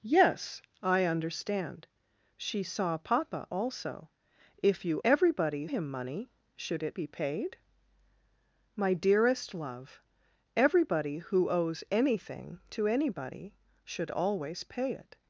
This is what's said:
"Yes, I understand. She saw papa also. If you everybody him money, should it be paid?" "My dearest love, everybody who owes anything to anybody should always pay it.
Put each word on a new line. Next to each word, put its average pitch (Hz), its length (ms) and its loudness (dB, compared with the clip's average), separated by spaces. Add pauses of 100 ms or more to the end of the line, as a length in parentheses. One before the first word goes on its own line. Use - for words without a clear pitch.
"Yes, 262 580 4 (200)
I 185 240 4
understand. 165 800 -2 (480)
She - 280 -4
saw 175 340 -2
papa 233 540 0
also. 180 580 -6 (520)
If 190 240 2
you 156 180 0
everybody 175 640 2
him 185 240 -4
money, 135 400 -6 (260)
should - 260 -6
it 156 160 -6
be 156 120 -4
paid?" 170 520 -4 (1160)
"My 190 180 0
dearest 208 600 2
love, 135 460 -10 (560)
everybody 185 640 4
who 185 320 0
owes 165 400 0
anything 180 720 -2 (100)
to 214 160 -2
anybody 208 680 -2 (300)
should - 260 -6
always 175 540 -2
pay 254 280 -4
it. - 240 -12 (140)